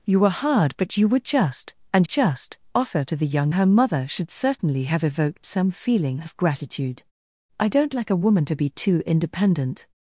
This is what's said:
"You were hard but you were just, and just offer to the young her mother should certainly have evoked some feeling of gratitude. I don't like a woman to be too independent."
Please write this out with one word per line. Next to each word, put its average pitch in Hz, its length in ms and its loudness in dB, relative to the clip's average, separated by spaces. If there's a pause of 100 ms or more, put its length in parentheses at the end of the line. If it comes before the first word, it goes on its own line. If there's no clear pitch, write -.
"You 190 160 2
were 202 100 6
hard 196 480 0
but - 200 -2
you 208 100 4
were 247 120 2
just, - 560 -2 (180)
and 185 140 4
just 175 560 -2 (160)
offer 202 300 -2
to 151 120 -4
the 151 100 -2
young 147 240 0
her 190 160 2
mother 196 400 2
should - 240 -6
certainly 151 540 -2
have 156 180 -2
evoked 151 420 -2
some 185 260 0
feeling 160 520 -2
of 160 140 -18
gratitude. 139 680 -4 (560)
I 214 100 0
don't 285 260 0
like 240 160 -4
a 190 60 2
woman 185 300 2
to 156 80 -2
be 143 160 -2
too 175 340 0
independent." 160 840 0 (180)